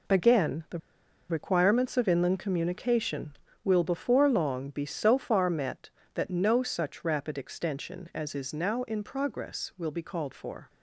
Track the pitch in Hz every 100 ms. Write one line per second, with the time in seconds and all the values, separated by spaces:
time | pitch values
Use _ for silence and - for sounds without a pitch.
0 | _ 190 233 233 156 151 - 170 _ _
1 | _ _ - 160 - 180 185 233 254 -
2 | 214 170 180 185 202 175 165 180 247 240
3 | - 135 135 - _ _ 196 180 165 170
4 | - 254 285 226 151 127 139 147 147 -
5 | 208 262 - 208 180 165 131 - - _
6 | _ - 147 180 202 240 247 - 156 -
7 | 165 151 147 143 - - 165 139 - -
8 | 156 - 151 143 135 151 180 240 247 214
9 | 208 269 277 - 110 - - - 160 156
10 | 160 175 143 - 123 - - _